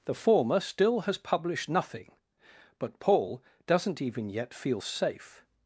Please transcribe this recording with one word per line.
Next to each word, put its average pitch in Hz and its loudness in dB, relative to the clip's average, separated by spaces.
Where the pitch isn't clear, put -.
The - -2
former 175 4
still 214 2
has 190 -2
published 165 -2
nothing 151 -2
but - -6
Paul 127 2
doesn't 175 0
even 113 -4
yet 110 -6
feel 120 -2
safe. - -6